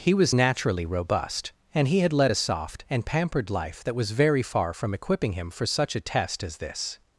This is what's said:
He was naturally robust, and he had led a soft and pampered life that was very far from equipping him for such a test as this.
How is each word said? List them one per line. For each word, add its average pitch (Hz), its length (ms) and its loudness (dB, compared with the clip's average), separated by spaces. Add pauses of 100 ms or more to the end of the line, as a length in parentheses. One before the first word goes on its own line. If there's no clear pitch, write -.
He 175 120 4
was 175 180 4
naturally 123 540 2
robust, 87 640 -2 (240)
and 143 140 4
he 185 100 4
had 175 140 4
led 139 180 6
a 107 60 4
soft - 560 -4
and 123 160 -2
pampered 156 420 -2
life - 360 -4
that 120 100 -2
was 113 160 -2
very 139 320 4
far 87 300 0
from 104 200 -4
equipping 131 400 -2
him 87 180 -6
for - 140 -6
such - 300 -2
a 113 60 -2
test - 420 -2
as 82 140 -8
this. - 420 -8 (200)